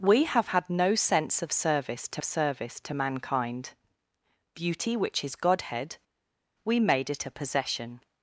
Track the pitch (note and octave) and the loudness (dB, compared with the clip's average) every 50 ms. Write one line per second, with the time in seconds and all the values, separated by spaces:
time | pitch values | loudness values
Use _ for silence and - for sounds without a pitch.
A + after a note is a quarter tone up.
0 | F#3 F#3+ G#3 B3+ D#4+ - - B3 G#3 - - F3+ F3 - F3 F3+ F3+ F#3+ A3 G#3+ | 8 6 6 6 6 2 2 0 0 2 0 0 0 0 0 2 4 4 4 2
1 | - - F#3+ D#3+ D#3 - - - E3+ D3+ - - - E3 D3+ C#3+ C3+ - B2 - | 2 2 2 2 2 0 -2 -4 -2 -2 -4 0 2 2 2 2 0 -4 -8 -8
2 | - - - - C#3+ - - E3 D3+ D3 C#3 - - A#2+ - - _ - C#3+ C#3 | -8 -8 -8 -8 -8 -4 -2 0 0 0 0 -2 -6 -8 -8 -14 _ -6 -4 -2
3 | C3+ C3+ C3+ C3 - - C3+ B2+ B2 A#2 A#2+ B2+ B2+ - - _ _ _ _ _ | -2 -2 -2 -4 -4 -2 0 0 0 -2 -4 -8 -10 -12 -18 _ _ _ _ _
4 | _ _ _ _ _ _ _ _ _ _ _ - E3+ F3 E3 - - A3+ A#3 A3+ | _ _ _ _ _ _ _ _ _ _ _ -4 -4 -4 -2 -2 -2 -2 0 0
5 | F#3+ - - - - C#3 - - - F3 F#3 F#3 - - - A#2 C3 E3 - - | -2 -2 -2 -4 -6 -6 -8 0 2 2 2 2 0 -6 -6 -6 -6 -8 -12 -18
6 | _ _ _ _ _ _ _ _ _ _ _ _ _ G#3+ A#3 A#3+ A3+ F#3 C#3+ C3 | _ _ _ _ _ _ _ _ _ _ _ _ _ 0 2 4 4 4 4 2
7 | C3 C#3 D3 - - C#3 _ - D3 - - C#3 C3 - - - A#2+ A#2 A#2+ A#2+ | 2 -2 -4 -6 -6 -12 _ -8 -8 -2 -2 -2 -2 -2 -6 -6 -8 -10 -12 -16
8 | _ _ _ _ | _ _ _ _